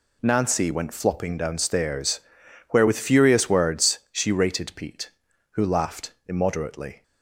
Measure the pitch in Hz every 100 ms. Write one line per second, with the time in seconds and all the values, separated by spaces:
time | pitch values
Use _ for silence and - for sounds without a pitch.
0 | _ _ 117 123 127 - 87 80 82 -
1 | 107 - 87 85 82 82 - 90 78 69
2 | 69 - _ _ - - _ 117 110 107
3 | - 135 135 120 - 95 85 78 - -
4 | _ - 107 95 92 - 87 - 82 -
5 | - _ _ _ _ - 98 90 80 -
6 | - _ - 90 92 82 76 - 69 -
7 | _ _